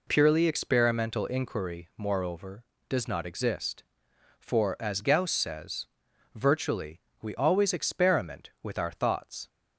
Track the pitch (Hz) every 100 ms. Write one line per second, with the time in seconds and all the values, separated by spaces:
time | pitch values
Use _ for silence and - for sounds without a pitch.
0 | _ - 151 160 165 - - 123 120 117
1 | 113 110 98 131 127 113 92 85 85 -
2 | 104 98 90 85 95 101 _ _ _ 131
3 | 113 92 87 - 123 98 - - _ _
4 | _ _ _ _ - 120 101 - 110 98
5 | 120 156 185 - - 78 82 - - _
6 | _ _ _ 113 131 156 - 107 76 80
7 | _ _ 107 - 143 190 202 170 - -
8 | 185 156 87 71 - _ 107 101 85 -
9 | 123 101 - - - _ _